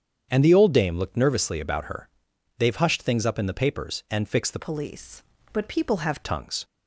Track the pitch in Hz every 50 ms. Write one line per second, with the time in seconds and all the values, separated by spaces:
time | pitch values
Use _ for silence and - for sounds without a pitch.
0 | _ _ _ _ _ _ 127 131 139 160 175 190 214 196 131 127 98 87 82 87
1 | 92 - - 117 123 143 131 113 - - 90 78 76 76 76 76 - - - -
2 | - _ _ _ _ _ _ _ _ _ _ - 120 120 110 - 165 160 - -
3 | - 135 120 117 101 113 107 - 104 95 87 - - - - - - - - -
4 | _ _ 110 107 107 - - 127 - - - - - - 156 151 147 - - -
5 | - - - - _ _ _ _ _ _ - 214 208 - - 320 320 - 226 170
6 | 151 160 143 - _ - - 71 60 - - - - _ _ _ _